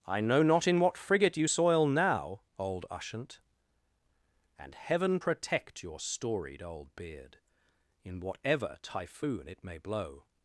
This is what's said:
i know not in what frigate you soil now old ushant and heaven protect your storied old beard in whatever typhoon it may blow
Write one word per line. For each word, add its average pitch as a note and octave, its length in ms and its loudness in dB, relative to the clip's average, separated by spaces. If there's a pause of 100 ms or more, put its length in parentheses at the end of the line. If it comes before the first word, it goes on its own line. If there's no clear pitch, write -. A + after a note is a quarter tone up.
i F#2+ 140 0
know A#2 220 4
not D#3+ 260 6
in F3 120 4
what F3 180 4
frigate G3 400 2
you D#3 100 2
soil E3 420 4
now C3+ 540 0 (160)
old F#2+ 320 -4
ushant - 520 -10 (1160)
and C#2 180 -14
heaven F#3 440 0
protect - 680 -2
your D#2 180 -10
storied F2+ 640 -6
old D#2 340 -12
beard D#2 420 -14 (680)
in F#2 160 -10
whatever F#2+ 600 -4
typhoon G2 680 -8
it - 160 -16
may E2+ 140 -12
blow E2+ 480 -8 (180)